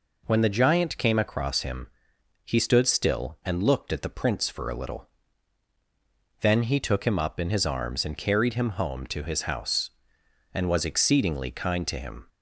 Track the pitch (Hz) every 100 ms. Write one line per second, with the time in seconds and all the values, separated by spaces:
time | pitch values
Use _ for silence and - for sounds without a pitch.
0 | _ _ - 113 110 101 131 170 170 -
1 | 117 110 107 - 69 - - 64 62 _
2 | _ _ _ _ - 117 - 120 123 -
3 | 87 58 64 - - 87 107 139 - 78
4 | 85 - 123 104 - - 60 60 65 -
5 | - _ _ _ _ _ _ _ _ _
6 | _ _ _ _ 107 110 117 139 - 101
7 | - 95 78 - 87 104 82 65 60 64
8 | 76 78 - 104 120 117 120 95 82 65
9 | 65 76 76 78 - 64 - - - _
10 | _ _ _ _ _ - 90 85 80 -
11 | - 143 95 71 65 - 90 87 85 67
12 | 65 55 - _